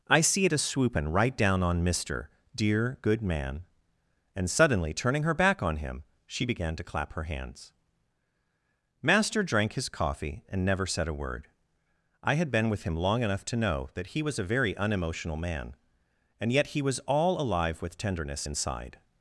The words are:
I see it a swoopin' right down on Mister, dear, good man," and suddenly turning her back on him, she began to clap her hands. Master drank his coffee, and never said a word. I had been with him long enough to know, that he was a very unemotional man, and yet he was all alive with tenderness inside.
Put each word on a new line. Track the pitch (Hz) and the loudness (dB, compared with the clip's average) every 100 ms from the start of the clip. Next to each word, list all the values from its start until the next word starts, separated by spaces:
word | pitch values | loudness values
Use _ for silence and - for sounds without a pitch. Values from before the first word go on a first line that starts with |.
| - | 4
I | 147 | 4
see | 160 196 | 4 4
it | 185 | 4
a | 151 | 2
swoopin' | - 139 127 85 73 | 0 2 2 2 2
right | 90 123 | 2 2
down | 127 101 95 | 4 2 4
on | 90 87 | 2 4
Mister, | 87 85 - 65 - _ _ | 2 0 -4 -6 -8 _ _
dear, | - 107 104 120 135 | -2 2 2 0 -2
good | 107 113 | 0 2
man," | 101 78 67 73 90 _ _ _ _ _ _ | 2 -2 -2 -6 -12 _ _ _ _ _ _
and | 98 92 | -4 -2
suddenly | - 160 107 80 | 4 4 4 0
turning | - 120 147 | -2 -2 0
her | 156 | -2
back | 160 185 190 | 2 2 2
on | 92 78 | -2 -2
him, | 71 64 - _ | -6 -8 -14 _
she | _ - | _ -4
began | 123 107 82 80 | -2 -2 -2 -4
to | |
clap | 82 - 71 | -6 -6 -6
her | - | -6
hands. | 80 71 64 - - _ _ _ _ _ _ _ _ _ _ _ _ _ | -6 -6 -8 -14 -20 _ _ _ _ _ _ _ _ _ _ _ _ _
Master | 135 202 202 220 | 4 4 4 0
drank | 190 110 107 | 2 2 2
his | - - | -2 -8
coffee, | - 78 71 78 76 _ | -2 -2 -2 -8 -8 _
and | 95 95 | 0 2
never | 95 92 | 2 0
said | - 80 | -2 -2
a | |
word. | 73 69 58 - _ _ _ _ _ _ _ | -4 -6 -8 -12 _ _ _ _ _ _ _
I | - 147 | -2 0
had | 165 | 0
been | 113 110 | 2 2
with | 104 | 0
him | - 80 | -2 0
long | 90 117 | 2 2
enough | 113 98 - | 0 -2 -2
to | 120 | 0
know, | 110 71 67 | 0 0 -4
that | - 110 | -8 -6
he | 156 | -4
was | 151 127 | -4 -4
a | |
very | 90 123 117 87 | -2 0 0 0
unemotional | 104 101 82 80 87 78 | 0 0 0 -4 -6 -4
man, | 87 78 58 - _ _ _ _ _ _ | -4 -6 -8 -14 _ _ _ _ _ _
and | 110 | 0
yet | 131 147 | 2 0
he | 151 | -2
was | 135 123 | -2 -2
all | - 147 175 180 | -2 0 2 0
alive | 135 87 82 80 | 0 0 0 -2
with | 87 - | -8 -6
tenderness | 104 90 73 69 | -4 -2 -4 -6
inside. | 71 71 - 60 60 - _ _ | -6 -6 -6 -6 -10 -16 _ _